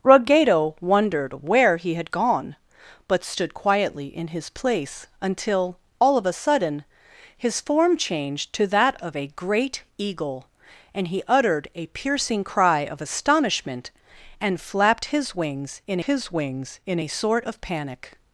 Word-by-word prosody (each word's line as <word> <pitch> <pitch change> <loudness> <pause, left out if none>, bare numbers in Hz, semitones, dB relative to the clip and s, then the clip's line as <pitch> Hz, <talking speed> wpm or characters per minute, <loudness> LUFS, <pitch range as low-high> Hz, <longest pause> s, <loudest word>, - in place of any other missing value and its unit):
Ruggedo 265 - +7
wondered 165 - +1
where 215 - +6
he 170 0 -3
had 165 0 -6
gone, 235 +1 0 0.5
but 185 -2 +1
stood 180 -3 -4
quietly 200 -8 0
in 165 +4 -9
his 165 -2 -8
place 230 - -3 0.2
until, 190 -1 -2 0.2
all 260 +3 +6
of 230 - -1
a 180 - +1
sudden, 170 - 0 0.5
his 240 -2 -1
form 330 +3 +3
changed 145 - -3
to 210 - +2
that 210 +7 +3
of 170 -2 -9
a 140 -1 -6
great 210 - -2 0.2
eagle, 155 -10 -6 0.5
and 195 -3 -4
he 190 +2 -4
uttered 240 - +3
a 165 -2 -8
piercing 260 - -2
cry 180 -6 +3
of 145 - -7
astonishment 155 - 0 0.5
and 190 -5 -1
flapped 210 +7 +2
his 295 -8 -2
wings 140 -5 -6
in 190 -3 -3
his 270 -1 -2
wings 135 -5 -5
in 180 -3 -2
a 155 -2 -4
sort 225 - -1
of 225 -1 -8
panic. 145 -8 -8
185 Hz, 150 wpm, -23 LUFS, 155-230 Hz, 0.5 s, Ruggedo